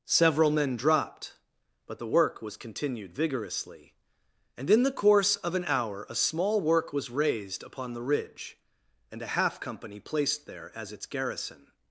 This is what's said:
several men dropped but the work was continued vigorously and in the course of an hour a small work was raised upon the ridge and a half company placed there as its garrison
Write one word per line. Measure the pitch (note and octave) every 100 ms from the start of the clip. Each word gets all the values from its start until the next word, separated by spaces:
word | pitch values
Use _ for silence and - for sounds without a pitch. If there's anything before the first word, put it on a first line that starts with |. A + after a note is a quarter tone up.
several | - - E3 D3 D#3
men | D3+ C#3
dropped | A#2+ C#3 D#3 G#2 - - - _ _ _ _
but | - A2+
the | A2+
work | D3+ C#3+ -
was | A2 -
continued | A#2 - D3 A#2+ F#2+
vigorously | F2+ D#3+ C3 F#2+ - - D#2+ D2+ _ _ _ _ _ _ -
and | C#3
in | A3
the | C4
course | C4+ G3+ G#3 F#3+ -
of | F3
an | F3+ F3
hour | C#3 A2+ G2+ -
a |
small | A#2 - D#3+ F#3+ G#3+
work | D#3+ E3 E3
was | C#3+ A#2+
raised | B2 D3+ A#2 G2 -
upon | B2 - B2
the | A#2+
ridge | B2 C#3+ F2 - - - _ _ _ _ _
and | A2+
a | A2+
half | E3 F#3 -
company | - A2+ A2 G#2
placed | - D3+ C#3+ - -
there | F2+ E2
as | A#2 G#2
its | G#2 -
garrison | C3+ C3 G2 - D2+ C#2+ _ _